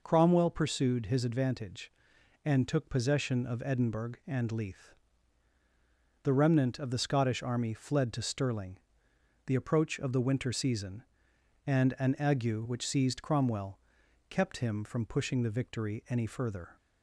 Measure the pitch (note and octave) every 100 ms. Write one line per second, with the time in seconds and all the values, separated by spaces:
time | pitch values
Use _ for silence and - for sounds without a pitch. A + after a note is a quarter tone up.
0 | - E3 E3 F3 E3+ - D3+ - C3 B2
1 | G2+ C3 A#2+ A#2 C3 B2 G2 F#2 - _
2 | _ _ _ _ D#3 C3+ B2 D#3 - C3+
3 | A#2+ C#3+ - B2+ B2 A#2+ C#3 B2+ A#2+ A2
4 | A#2 A#2+ - C3+ A#2 A2+ G2+ - - _
5 | _ _ _ _ _ _ _ _ _ _
6 | _ _ C#3+ C3+ D3+ D#3+ B2+ - C3 B2
7 | - C#3 C3 A#2+ B2+ A#2+ A#2 G#2+ - D3
8 | B2 A#2 - - C3 A2 F#2 F#2+ _ _
9 | _ _ _ _ - C3 - D#3+ D#3 -
10 | C#3 B2+ B2 C3+ B2+ A2+ C3+ A#2 F#2+ G2
11 | - _ _ _ _ _ - C3+ C3 -
12 | C3 C#3 D3 C#3 A#2 A2 A#2+ B2 - C#3+
13 | C3 - - D3+ B2+ G#2+ G2 G2 _ _
14 | _ _ _ - F#3+ - A#2+ G#2 G#2 A#2+
15 | A2 C#3+ - C3 A#2+ G#2+ B2 - G#2+ G#2+
16 | - B2 A2 - A#2+ G2 E2 - _ _